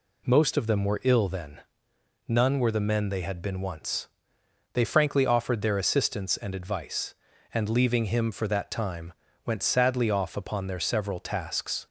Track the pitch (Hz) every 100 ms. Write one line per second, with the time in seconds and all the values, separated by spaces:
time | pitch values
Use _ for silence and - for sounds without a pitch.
0 | _ _ - 131 156 - 110 101 101 104
1 | 131 127 98 90 76 71 - _ _ _
2 | _ _ - 117 127 139 120 107 104 107
3 | 104 95 90 90 95 92 95 78 - -
4 | - _ _ _ _ _ _ - 120 156
5 | 151 143 127 120 - 117 107 101 - 139
6 | - 107 95 - 104 92 90 95 71 -
7 | - - _ _ _ 117 107 117 127 117
8 | 107 120 113 - 107 101 - - 101 85
9 | 82 - _ _ - 110 - 131 127 123
10 | 113 101 90 - - 104 95 92 - 113
11 | 101 90 - 98 85 - - - -